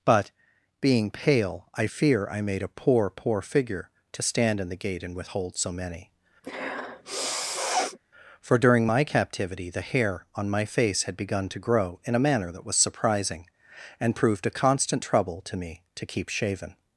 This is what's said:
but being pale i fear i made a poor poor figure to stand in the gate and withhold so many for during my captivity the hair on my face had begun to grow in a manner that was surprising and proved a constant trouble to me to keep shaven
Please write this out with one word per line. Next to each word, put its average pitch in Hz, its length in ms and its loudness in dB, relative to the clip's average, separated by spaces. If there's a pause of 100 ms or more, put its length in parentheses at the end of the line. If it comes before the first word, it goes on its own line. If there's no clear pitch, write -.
but 107 260 4 (500)
being 117 300 4
pale 101 640 0
i 113 120 0
fear 110 440 2
i 104 120 -4
made 98 220 -2
a 95 60 -6
poor 117 420 2
poor 107 320 -2
figure 107 480 -2 (220)
to - 100 -8
stand 113 380 0
in 90 80 -4
the 90 80 -6
gate 92 260 -6
and 87 140 -8
withhold 90 400 -6
so - 160 -2
many 90 400 -8 (2250)
for 127 180 4
during 120 280 6
my 117 200 2
captivity 95 640 -2
the 92 140 -6
hair 104 420 -2 (100)
on 101 160 -2
my 104 140 0
face 107 380 0
had 90 140 -6
begun 98 340 -2
to - 80 -10
grow 95 460 0
in 120 100 -2
a 120 100 4
manner 110 280 0
that 87 140 -14
was 104 100 -4
surprising 98 680 0 (540)
and 117 160 2
proved 110 300 2
a 117 40 2
constant 135 520 2
trouble 95 400 0
to - 140 -8
me 87 260 -8 (140)
to 113 100 -8
keep - 220 -4
shaven 95 500 -4 (180)